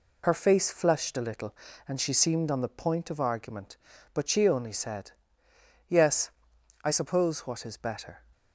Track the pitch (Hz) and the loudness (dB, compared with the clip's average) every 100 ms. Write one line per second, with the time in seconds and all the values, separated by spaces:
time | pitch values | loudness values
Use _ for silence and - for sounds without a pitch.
0 | _ _ - 165 202 196 - - 175 151 | _ _ 0 2 4 4 2 0 2 2
1 | - 135 117 110 107 _ - - - 135 | -2 -6 -6 -6 -10 _ -20 -18 -10 -6
2 | - 131 165 165 156 135 123 - 170 165 | -2 2 2 2 0 -2 -4 -4 -2 -2
3 | 165 151 127 117 - 107 95 - _ - | -4 -2 -2 -2 -6 -14 -14 -20 _ -20
4 | _ - - 214 202 135 117 107 120 104 | _ -6 0 4 4 4 -2 -8 -6 -8
5 | - _ _ _ _ _ _ _ _ 175 | -12 _ _ _ _ _ _ _ _ 4
6 | 151 - - _ _ _ _ _ 151 151 | 4 2 -4 _ _ _ _ _ -2 -2
7 | 147 180 175 151 - 117 117 - 117 107 | 0 2 2 -2 -8 -10 -10 -8 -8 -8
8 | - 87 _ _ _ | -12 -20 _ _ _